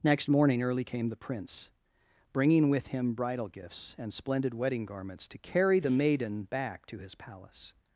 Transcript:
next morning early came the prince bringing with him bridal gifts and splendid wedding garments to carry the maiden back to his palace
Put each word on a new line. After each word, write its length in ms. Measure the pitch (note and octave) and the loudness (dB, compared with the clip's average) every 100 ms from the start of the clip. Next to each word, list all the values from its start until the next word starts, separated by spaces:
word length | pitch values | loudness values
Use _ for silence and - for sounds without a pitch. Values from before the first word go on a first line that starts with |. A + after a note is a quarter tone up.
next 240 | D3+ C#3+ - | 4 2 4
morning 360 | C#3+ D3 A#2+ | 6 6 4
early 200 | B2 B2+ | 0 -2
came 260 | B2 B2 A#2 | -4 -4 -4
the 60 | |
prince 540 | A2 - A#2+ F2+ - - _ _ _ _ _ _ | -4 -8 -8 -8 -12 -12 _ _ _ _ _ _
bringing 380 | C3+ C#3+ D#3+ D3 | 2 4 6 6
with 160 | C#3 - | 4 0
him 260 | C3 B2 | -2 -2
bridal 340 | A2+ B2 B2 G#2 | 0 -4 -4 -6
gifts 480 | G2 F2 - - - | -10 -14 -12 -14 -10
and 120 | A2+ | -10
splendid 440 | - - C3+ C3+ | -8 -2 0 0
wedding 280 | A#2 C3 B2 | -2 -2 -2
garments 440 | G#2 G2+ F#2+ F2+ - | -6 -8 -10 -12 -14
to 100 | - | -14
carry 420 | - F3 F#3+ F#3+ | -2 2 4 4
the 120 | D3 | 4
maiden 520 | B2+ D3 C#3+ A2+ G#2 | 4 4 2 0 -4
back 440 | G2 C3 B2+ F2+ - | -4 -6 -6 -8 -14
to 100 | G#2+ | -14
his 160 | G2 | -12
palace 640 | - - F#2+ G2 - - _ _ | -14 -16 -16 -18 -16 -18 _ _